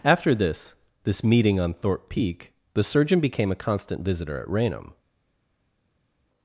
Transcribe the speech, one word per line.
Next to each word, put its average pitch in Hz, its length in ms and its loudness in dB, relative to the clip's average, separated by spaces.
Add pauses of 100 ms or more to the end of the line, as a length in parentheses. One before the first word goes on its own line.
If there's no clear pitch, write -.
After 156 300 4
this 95 400 -2 (300)
this - 200 -2
meeting 110 360 4
on 85 160 -2
Thorpe - 340 -4
Peak, - 440 -6 (200)
the 107 100 0
surgeon 151 360 2
became 120 320 0
a 92 40 0
constant - 460 -4
visitor 82 380 -4
at 55 100 -12
Raynham. 95 440 -2 (1500)